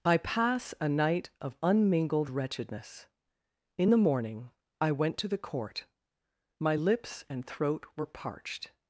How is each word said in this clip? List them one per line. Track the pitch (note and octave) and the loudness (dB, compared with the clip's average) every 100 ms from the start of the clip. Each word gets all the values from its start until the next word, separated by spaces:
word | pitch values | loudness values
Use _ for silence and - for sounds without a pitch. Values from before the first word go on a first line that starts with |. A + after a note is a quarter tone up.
I | F3 E3+ | 4 2
pass | - A3+ A#3 B3+ - - | 2 0 0 0 -6 -4
a | D3 | 0
night | D3 D3+ - - _ | 2 2 0 -4 _
of | C#3 - | -10 -2
unmingled | E3+ G#3+ G#3 E3 D#3+ D3+ D3+ | 2 4 6 4 2 0 -2
wretchedness. | C3 C3 - A#2 - - - - _ _ _ _ _ _ - | -4 -4 -6 -8 -10 -12 -20 -20 _ _ _ _ _ _ 0
In | F#3 | 4
the | A#3 | 6
morning | F#3+ C3 A2 A2 A#2+ _ _ _ | 6 2 -2 -8 -14 _ _ _
I | D#3 | 0
went | C#3+ D#3 D#3 | 2 0 -2
to | G3+ | -4
the | G3 | -6
court; | - C#3 G#2 - - _ _ _ _ _ _ _ | -4 -6 -6 -10 -14 _ _ _ _ _ _ _
my | D#3 | 0
lips | D#3 E3 A#3 - - - | 2 2 0 -2 -16 -10
and | C3 - | -10 -8
throat | - D3 D#3 - - | -4 -2 -2 -8 -8
were | D3+ | -8
parched. | - C3 - - - - _ | -8 -12 -10 -12 -12 -14 _